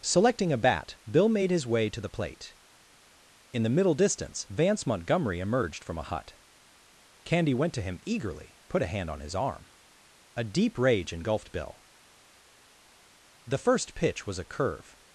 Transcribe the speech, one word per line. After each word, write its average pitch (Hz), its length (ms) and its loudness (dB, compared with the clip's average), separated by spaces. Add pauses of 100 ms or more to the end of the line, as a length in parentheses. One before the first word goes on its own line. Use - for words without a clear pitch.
Selecting 196 480 4
a 135 60 2
bat, 107 400 2 (120)
Bill 165 200 6
made 196 220 2
his 160 160 0
way 113 240 2
to 110 100 -8
the 107 80 -6
plate. - 460 -8 (960)
In 120 80 0
the 113 80 2
middle 170 240 4
distance, - 540 0
Vance 165 380 2
Montgomery 107 540 0
emerged 104 440 -2
from 85 140 -8
a 76 120 -8
hut. - 260 -8 (920)
Candy 160 280 2
went 151 200 0
to 113 80 -4
him 90 220 -6
eagerly, 123 540 -6 (120)
put 185 120 0
a 104 60 -2
hand 90 220 -4
on 71 100 -8
his 76 160 -10
arm. 113 320 -4 (680)
A 120 60 -4
deep 156 360 -2
rage 120 340 2
engulfed 87 380 -4
Bill. - 300 -10 (1700)
The 127 100 -2
first - 360 0
pitch - 320 -2
was 95 120 -6
a 87 60 -8
curve - 540 -4 (160)